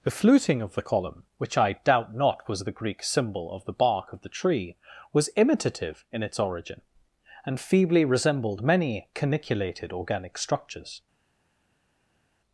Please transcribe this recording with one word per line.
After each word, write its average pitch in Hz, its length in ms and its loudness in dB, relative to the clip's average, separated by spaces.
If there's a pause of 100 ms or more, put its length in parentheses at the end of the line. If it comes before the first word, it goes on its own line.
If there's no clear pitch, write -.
The - 80 0
fluting 202 520 4
of 101 100 -10
the - 80 -4
column, - 420 -2 (140)
which - 220 -2
I 104 140 4
doubt 117 420 0
not 127 340 0
was 98 140 -4
the 104 80 -6
Greek 104 320 -8
symbol 95 520 -4
of 95 100 -14
the 104 80 -8
bark 113 380 0
of - 120 -16
the - 100 -16
tree, 101 420 -2 (380)
was 147 220 2
imitative 208 760 0
in 113 120 -4
its - 160 -6
origin, 92 420 -4 (640)
and 131 140 -4
feebly 175 440 4
resembled 127 600 0
many 143 500 0
caniculated 107 760 -2
organic 92 480 -6
structures. - 600 -8 (1500)